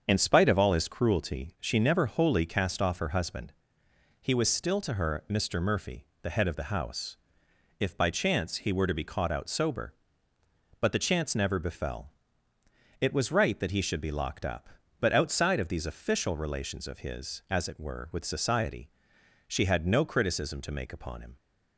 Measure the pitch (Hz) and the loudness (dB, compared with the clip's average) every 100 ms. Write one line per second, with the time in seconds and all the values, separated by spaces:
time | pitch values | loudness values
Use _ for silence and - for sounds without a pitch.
0 | - 98 - 156 180 95 101 82 - - | 4 2 6 6 8 6 6 4 0 0
1 | 120 90 - 67 67 _ - 117 120 175 | 2 2 0 -8 -8 _ 0 2 4 2
2 | 131 - 165 101 85 - 95 - 95 87 | 0 2 4 4 2 0 0 0 -2 0
3 | 78 90 85 - 67 _ _ _ _ _ | -2 -2 -2 -8 -12 _ _ _ _ _
4 | _ _ - 123 110 - 170 196 180 98 | _ _ 0 2 2 0 -2 -4 -2 -2
5 | 80 78 - 104 - 87 92 104 - 64 | -2 -2 -2 -4 -2 -2 0 -2 -4 -14
6 | - _ 85 113 92 73 71 98 60 - | -16 _ -4 0 0 0 -4 -4 -4 -8
7 | - - _ _ _ _ _ _ 98 - | -12 -14 _ _ _ _ _ _ -4 2
8 | 87 - 190 156 85 - 107 92 92 80 | 0 2 2 2 0 -4 -2 2 2 0
9 | 80 - 85 73 - - 156 120 57 _ | -2 -2 0 0 -4 -2 -2 -2 -10 _
10 | _ _ _ _ _ _ _ _ 113 107 | _ _ _ _ _ _ _ _ 0 2
11 | - 180 151 113 101 95 85 - 73 57 | 2 0 2 0 2 2 -2 -4 -6 -6
12 | - _ _ _ _ _ _ _ _ _ | -12 _ _ _ _ _ _ _ _ _
13 | 135 139 123 175 185 98 92 98 92 80 | 0 2 2 4 4 2 -2 0 0 -2
14 | 78 73 69 - 71 57 - - _ _ | -2 -2 -4 -4 -8 -8 -14 -20 _ _
15 | 107 117 160 - 175 175 85 87 80 - | 2 2 2 0 2 2 0 -2 -4 -6
16 | - 214 - 78 76 69 67 67 69 65 | -2 -2 -2 -2 -4 -4 -6 -10 -12 -10
17 | 67 60 67 - _ 92 - 71 78 62 | -8 -8 -10 -14 _ -2 -2 -8 -8 -8
18 | 62 87 - 76 - 117 82 62 65 _ | -8 -8 -6 -4 0 0 -2 -6 -16 _
19 | _ _ _ _ _ - 98 87 82 117 | _ _ _ _ _ -2 2 2 4 2
20 | 151 - 95 - 73 71 - 71 65 - | 2 0 0 -2 -6 -8 -8 -8 -8 -10
21 | 62 62 65 67 _ _ _ | -12 -12 -14 -20 _ _ _